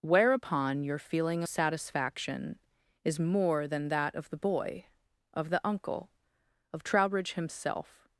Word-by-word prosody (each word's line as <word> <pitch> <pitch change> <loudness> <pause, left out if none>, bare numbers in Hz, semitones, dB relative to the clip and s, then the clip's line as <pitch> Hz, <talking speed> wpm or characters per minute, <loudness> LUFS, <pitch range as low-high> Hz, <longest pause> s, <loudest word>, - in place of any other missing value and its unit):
Whereupon 165 - +4
your 145 +1 -2
feeling 165 +2 -1
satisfaction 160 -2 -2 0.4
is 160 -1 0
more 165 -3 +3
than 145 0 -2
that 150 -1 +1
of 160 - -8
the 155 - -6
boy, 195 +4 -2 0.5
of 160 0 -3
the 180 - +2
uncle, 205 -1 -3 0.6
of - - -8
Trowbridge 195 -3 +3
himself. 165 -3 -5
165 Hz, 125 wpm, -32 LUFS, 150-190 Hz, 0.6 s, Whereupon